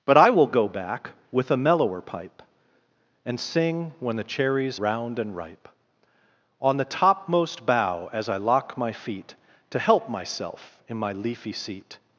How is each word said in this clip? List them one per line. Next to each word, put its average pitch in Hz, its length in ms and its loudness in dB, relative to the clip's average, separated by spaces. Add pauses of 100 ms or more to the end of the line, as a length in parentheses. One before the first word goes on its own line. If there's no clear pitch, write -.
"But 139 120 8
I 175 120 10
will 180 180 4
go 113 200 2
back, 98 440 -8 (200)
with 127 200 0
a 139 60 4
mellower 131 440 2
pipe, 90 400 -14 (800)
And 120 160 -6
sing, 165 600 -2
when 120 160 -4
the 110 80 -4
cherries 135 560 -2
round 113 440 -2
and 104 180 -6
ripe; 82 320 -14 (920)
On 135 180 0
the 135 80 -2
topmost 175 800 0
bough, 95 440 0
as 110 160 -4
I 104 100 -2
lock 117 420 0
my 117 120 -2
feet, 101 440 -12 (340)
To - 80 -6
help 202 320 2
myself, - 760 -10
in 117 100 -8
my 107 160 -2
leafy 110 400 -6
seat. - 460 -12 (200)